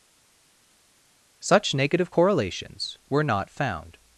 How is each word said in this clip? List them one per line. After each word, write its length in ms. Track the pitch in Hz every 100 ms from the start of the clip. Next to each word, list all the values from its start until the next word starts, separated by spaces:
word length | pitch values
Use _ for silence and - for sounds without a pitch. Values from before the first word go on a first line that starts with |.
| _ _ _ _ _ _ _ _ _ _ _ _ _ _
Such 360 | - 185 -
negative 360 | 139 139 170 180
correlations 880 | - 180 185 95 - - - - - _
were 140 | 139
not 260 | 151 101 -
found. 480 | - 135 82 80 - _